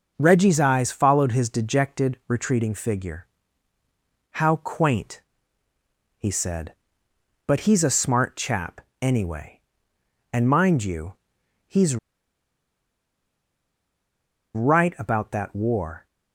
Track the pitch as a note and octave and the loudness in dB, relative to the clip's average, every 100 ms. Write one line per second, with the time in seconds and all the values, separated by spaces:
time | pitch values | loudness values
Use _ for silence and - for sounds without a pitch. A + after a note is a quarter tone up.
0 | _ - D3+ F#3 G3 D#3 C#3 C3 B2 - | _ 0 4 6 4 4 2 2 -2 0
1 | C3+ C#3+ C#3 B2 A#2 A#2+ A2 C#3 C#3 - | 2 4 2 0 -2 -4 0 0 0 -2
2 | C3 B2+ - A#2+ - A#2+ A2+ G#2 A#2 G2 | -4 -4 -6 -6 -2 -2 -2 -4 -4 -6
3 | F#2 D#2+ - _ _ _ _ _ _ _ | -6 -12 -16 _ _ _ _ _ _ _
4 | _ _ _ - D#3+ D#3+ - - D#3+ A2 | _ _ _ -2 0 0 -4 -2 0 0
5 | - - _ _ _ _ _ _ _ _ | -6 -18 _ _ _ _ _ _ _ _
6 | _ _ G#2 - G2 E2+ D2+ _ _ _ | _ _ -4 -4 -4 -6 -10 _ _ _
7 | _ _ _ _ - C#3+ - G#3+ D#3 - | _ _ _ _ -2 0 2 2 2 0
8 | - B2 B2+ - - G#2 E2 - _ _ | 0 0 0 -4 -4 -4 -6 -14 _ _
9 | C3 B2 F2 D#2 - _ _ _ _ _ | -2 0 -2 -8 -12 _ _ _ _ _
10 | _ _ _ A#2+ A#2+ D3 F#3+ D#3 G2+ E2 | _ _ _ 0 2 4 4 2 -2 -6
11 | E2 - _ _ _ _ _ F#3+ F3 A#2+ | -10 -16 _ _ _ _ _ 2 2 0
12 | _ _ _ _ _ _ _ _ _ _ | _ _ _ _ _ _ _ _ _ _
13 | _ _ _ _ _ _ _ _ _ _ | _ _ _ _ _ _ _ _ _ _
14 | _ _ _ _ _ A2 B2 D#3+ F3 - | _ _ _ _ _ -4 2 2 2 -2
15 | G#2+ A2 G#2 G#2+ G2 G2+ A2+ A2+ D#2+ D#2+ | -4 -4 -2 -6 -6 -6 -4 -2 -6 -12
16 | _ _ _ | _ _ _